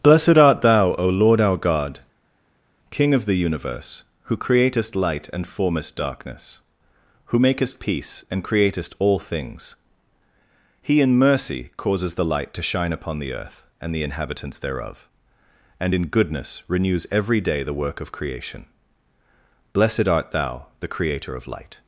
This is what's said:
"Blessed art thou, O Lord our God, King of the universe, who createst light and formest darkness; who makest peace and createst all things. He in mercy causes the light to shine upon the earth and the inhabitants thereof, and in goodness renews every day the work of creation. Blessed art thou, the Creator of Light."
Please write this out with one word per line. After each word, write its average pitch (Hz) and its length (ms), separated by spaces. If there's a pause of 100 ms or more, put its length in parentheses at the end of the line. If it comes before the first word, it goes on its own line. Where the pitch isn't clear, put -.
"Blessed 156 320
art 143 260
thou, 107 340
O 92 140
Lord 107 300
our 101 180
God, 78 420 (920)
King 143 220
of 120 120
the 101 80
universe, 80 720 (180)
who 110 140
createst 123 580
light 85 380
and 90 120
formest 87 520
darkness; - 640 (640)
who 120 140
makest 131 420
peace - 500
and 95 100
createst 98 560
all 98 220
things. - 560 (1040)
He 147 200
in 131 160
mercy 127 580
causes 92 380
the 90 120
light 73 280
to 87 80
shine 87 320
upon 78 260
the 67 140
earth - 320 (160)
and 82 120
the 80 100
inhabitants 73 560
thereof, 62 500 (680)
and 92 160
in 90 140
goodness 78 640
renews 92 420
every 107 320
day 78 220
the 71 100
work 71 260
of 73 120
creation. - 560 (1040)
Blessed 107 340
art 82 260
thou, 65 340 (140)
the - 120
Creator 73 420
of - 120
Light." 55 300 (100)